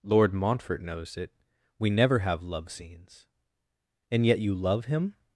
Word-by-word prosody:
'Lord 110 -1 +5
Montfort 100 +5 -2
knows 85 -1 -10
it. - - -8 0.5
We 110 - 0
never 120 +5 +5
have 90 -5 -2
love 90 0 -9
scenes.' 85 +1 -17 0.8
'And 115 0 +2
yet 120 0 +5
you 100 -2 -1
love 95 +5 -1
him? 160 +9 -2
100 Hz, 155 wpm, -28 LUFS, 90-115 Hz, 0.8 s, Lord